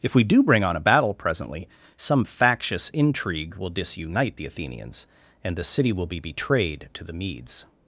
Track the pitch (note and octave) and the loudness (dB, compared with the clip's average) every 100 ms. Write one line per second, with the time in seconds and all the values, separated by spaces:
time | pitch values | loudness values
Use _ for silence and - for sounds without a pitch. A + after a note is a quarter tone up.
0 | - B2+ A2 A#3 C#4 A2 F#2+ E2 F#2 C3+ | 4 4 6 6 6 4 4 2 4 6
1 | A2+ G2 F2 D#2 A#1+ D#2 F#2+ _ _ - | 4 -2 -4 -4 -6 -10 -14 _ _ -8
2 | - C#3+ G#2+ - B2 A#2+ - F#2 - D#3 | 0 2 2 2 2 2 -2 -2 -2 2
3 | D3 C#3 - D#2+ D#2 F#2 F#2 F2 F2+ - | 2 2 -4 -6 -6 -8 -6 -2 -2 -4
4 | D#2+ F#2+ C3+ - D2 - D2 A#1 A1+ - | -4 -2 -2 -4 -10 -8 -10 -10 -10 -12
5 | - _ _ _ F#2+ F2 F2 - B2+ F#2+ | -12 _ _ _ -6 -2 0 2 2 0
6 | F2 F2 D#2+ - - C3+ F2 D2 - - | -4 -6 -8 -8 0 0 0 -4 -14 -14
7 | E2+ E2 F#2+ B1+ B1 - - _ | -12 -8 -8 -8 -8 -10 -10 _